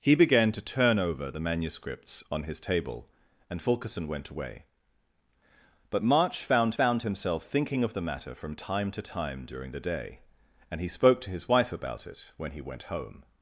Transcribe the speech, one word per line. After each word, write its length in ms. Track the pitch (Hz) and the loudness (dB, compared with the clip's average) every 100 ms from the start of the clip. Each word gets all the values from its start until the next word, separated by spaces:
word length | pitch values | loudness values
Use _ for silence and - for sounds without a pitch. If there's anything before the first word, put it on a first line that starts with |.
He 120 | 139 | 6
began 360 | 147 165 123 110 | 6 8 8 4
to 100 | 104 | 0
turn 340 | - 131 123 107 | -6 2 4 4
over 320 | 87 71 69 | 0 -2 -6
the 100 | 78 | -4
manuscripts 840 | 82 82 82 - - 65 - - - | -2 -2 -2 -6 -8 -10 -4 -6 -4
on 120 | 76 | -6
his 160 | 73 76 | -4 -6
table, 480 | - 87 65 58 - _ _ _ _ | 0 0 -2 -10 -14 _ _ _ _
and 100 | 90 | -4
Fulkerson 460 | - 120 113 - 78 | 0 0 0 -6 -6
went 220 | 73 71 | -6 -8
away. 340 | 71 65 55 _ _ _ _ _ _ _ _ _ _ _ _ _ | -8 -8 -10 _ _ _ _ _ _ _ _ _ _ _ _ _
But 100 | 104 | 0
March 420 | 110 147 175 - | 4 4 4 -2
found 300 | - 123 113 | 2 4 4
found 280 | 107 127 117 | 2 2 2
himself 440 | 113 95 95 80 | -2 -2 0 -2
thinking 380 | - 143 147 131 | -2 -2 0 0
of 120 | 117 | 0
the 80 | 101 | -2
matter 320 | 82 73 - | -4 -6 -8
from 200 | - 76 | -10 -8
time 380 | 76 - 98 101 | -8 -4 -2 -2
to 80 | - | -4
time 460 | - 90 76 67 62 | -6 -4 -4 -6 -10
during 260 | 64 65 | -10 -8
the 80 | 69 | -6
day, 400 | 90 80 52 - _ _ _ _ _ | -4 -4 -6 -14 _ _ _ _ _
and 120 | 80 | -6
he 60 | 87 | -4
spoke 340 | - 127 127 | 6 6 6
to 80 | - | -2
his 180 | 90 - | -8 2
wife 240 | 123 113 | 2 2
about 340 | 85 65 58 - | -4 -6 -8 -10
it 260 | - - - | -14 -16 -10
when 160 | 78 | -8
he 80 | 73 | -8
went 240 | 65 64 | -10 -12
home. 400 | - 82 57 50 - _ | -6 -6 -6 -14 -20 _